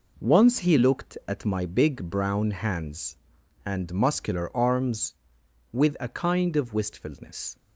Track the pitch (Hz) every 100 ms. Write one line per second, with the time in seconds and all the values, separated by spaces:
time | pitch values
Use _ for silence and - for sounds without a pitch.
0 | _ - 107 170 240 - 175 147 127 135
1 | - - - 98 107 92 90 98 156 123
2 | 87 98 98 101 107 101 110 87 78 76
3 | - - _ _ _ _ 101 95 87 90
4 | 131 - - 87 85 - 123 127 131 110
5 | - _ _ _ _ _ _ 117 151 143
6 | 123 - 175 180 180 151 120 107 104 -
7 | 85 71 - - - - _